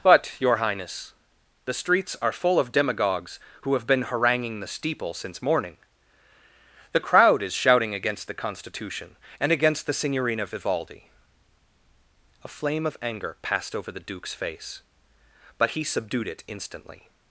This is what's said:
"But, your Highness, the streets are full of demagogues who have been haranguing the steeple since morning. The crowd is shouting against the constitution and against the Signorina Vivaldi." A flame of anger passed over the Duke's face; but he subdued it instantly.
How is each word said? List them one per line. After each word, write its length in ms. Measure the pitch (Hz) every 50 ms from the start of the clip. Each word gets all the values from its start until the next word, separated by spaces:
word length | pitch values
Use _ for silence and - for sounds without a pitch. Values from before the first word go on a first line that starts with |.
| -
"But, 300 | 190 175 147 - - - -
your 180 | 131 123 120
Highness, 560 | 110 113 107 101 98 92 - - - - - _ _ _ _ _ _ _ _ _ _ _
the 100 | - 123
streets 400 | - - - 175 190 190 - - -
are 100 | 120 117
full 280 | - - - 180 185 165
of 120 | 131 120
demagogues 680 | - 143 147 135 113 101 107 98 92 90 87 - - - - - - - -
who 120 | 135 135
have 100 | 123 117
been 180 | 120 135 127 120
haranguing 560 | - 127 117 120 120 123 123 123 117 110 104
the 80 | 98
steeple 460 | - - - - 160 156 - 101 85 85
since 300 | - - 95 87 - 120
morning. 340 | 135 160 147 104 87 82 _ _ _ _ _ _ _ _ _ _ _ _ _ _ _ _ _ _ _ _ - - _
The 80 | - 156
crowd 440 | - - - 190 226 226 170 113 101
is 100 | 92 -
shouting 400 | - - 131 127 123 113 107 104
against 340 | 98 101 110 104 - -
the 60 | - -
constitution 840 | - - 107 95 - - - - - 113 98 - - 90 82 - _ - - - -
and 120 | 135 151
against 340 | 165 131 151 156 156 - -
the 80 | - 139
Signorina 540 | - - 143 139 131 127 120 113 113 104
Vivaldi." 640 | 95 - 101 - 104 92 85 82 - - - _ _ _ _ _ _ _ _ _ _ _ _ _ _ _ _ _ _ _ _ _ _ _ _ _ _ _ _ _
A 40 |
flame 400 | - - - 151 147 151 156 160
of 100 | 156 - -
anger 360 | 123 120 113 104 92 82 78 _ -
passed 320 | - 104 95 - - -
over 160 | 107 95 -
the 80 | 92 92
Duke's 340 | - - 98 90 - - -
face; 480 | - 95 85 80 - - - - - _ _ _ _ _ _ _ _ _ _ _ _ - - _ _
but 120 | 117 120
he 120 | - 160 151
subdued 440 | - - 123 117 104 - 123 110
it 160 | 92 80 - -
instantly. 640 | - 107 101 - - - 80 - - - - _ _ _ _ _ _